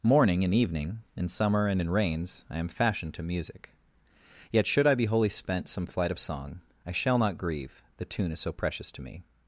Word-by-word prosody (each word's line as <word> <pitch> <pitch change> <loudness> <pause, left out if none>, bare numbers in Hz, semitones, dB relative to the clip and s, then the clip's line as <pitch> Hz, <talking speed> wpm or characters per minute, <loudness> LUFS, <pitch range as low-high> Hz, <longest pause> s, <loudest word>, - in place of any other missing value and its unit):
Morning 110 -8 +6
and 90 - +1
evening, 95 -1 0
in 90 - -2
summer 105 +2 +3
and 95 -2 +1
in 85 - -1
rains, 90 -2 -1
I 80 - -7
am 85 +1 -2
fashioned 95 -4 0
to - - -9
music. 85 -1 -6 0.8
Yet 110 -3 +4
should 145 +1 +5
I 140 - +7
be 120 -3 +1
wholly 110 0 +3
spent 95 -2 -3
some 90 - -2
flight 85 0 -1
of 95 - -4
song, 70 +3 -5 0.3
I 90 - -5
shall 125 +6 +3
not 105 -7 +1
grieve, 75 -6 -6
the - - -6
tune 85 - -3
is 80 - -3
so - - -2
precious - - -4
to - - -12
me. - - -13
90 Hz, 215 wpm, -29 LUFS, 85-110 Hz, 0.8 s, I